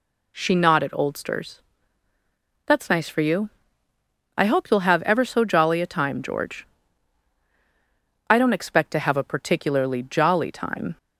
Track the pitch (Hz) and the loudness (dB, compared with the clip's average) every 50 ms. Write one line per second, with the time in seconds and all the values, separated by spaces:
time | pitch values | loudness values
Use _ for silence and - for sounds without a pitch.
0 | _ _ _ _ _ _ _ - - - 190 175 175 165 160 151 143 135 - - | _ _ _ _ _ _ _ -10 -2 0 0 4 4 4 4 4 0 -2 -2 -2
1 | 143 143 147 - - - - - 170 - - _ _ _ _ _ _ _ _ _ | -2 -2 -4 -8 -8 -6 -6 -6 -8 -12 -18 _ _ _ _ _ _ _ _ _
2 | _ _ _ _ _ _ _ _ _ _ _ _ _ - 294 285 - - 185 170 | _ _ _ _ _ _ _ _ _ _ _ _ _ 0 0 0 2 -2 -2 -2
3 | 156 - - - 156 151 160 190 214 208 _ _ _ _ _ _ _ _ _ _ | -2 -4 -2 -2 0 0 0 -2 -2 -6 _ _ _ _ _ _ _ _ _ _
4 | _ _ _ _ _ _ _ - 196 208 277 370 - - 226 202 180 185 180 165 | _ _ _ _ _ _ _ 0 0 2 2 0 2 2 0 2 4 2 2 2
5 | - - 214 240 254 - - 233 233 196 - 165 160 160 165 170 175 - - 165 | 2 0 0 0 0 0 0 -2 0 2 2 2 4 2 2 -2 -4 -4 -4 -4
6 | 143 139 131 127 - - - - - - - - - _ _ _ _ _ _ _ | -2 -2 -4 -6 -6 -6 -6 -6 -6 -8 -10 -18 -18 _ _ _ _ _ _ _
7 | _ _ _ _ _ _ _ _ _ _ _ _ _ _ _ _ _ _ _ _ | _ _ _ _ _ _ _ _ _ _ _ _ _ _ _ _ _ _ _ _
8 | _ _ _ _ _ _ 214 240 254 254 220 - - - - 165 156 _ - 156 | _ _ _ _ _ _ 2 2 4 2 0 -2 -6 0 0 0 0 _ -4 -2
9 | - 143 139 139 131 _ - 143 - - 180 156 - 156 139 139 131 135 131 123 | -2 0 -2 -2 -2 _ -6 -8 -2 -2 -4 -2 0 -2 0 0 0 0 -4 -6
10 | 123 131 - 160 151 165 185 170 135 - - - - - - - - 175 165 _ | -6 -4 -2 0 2 2 2 0 -2 -4 -6 -10 -8 -8 -6 -6 -8 -8 -10 _
11 | _ _ _ | _ _ _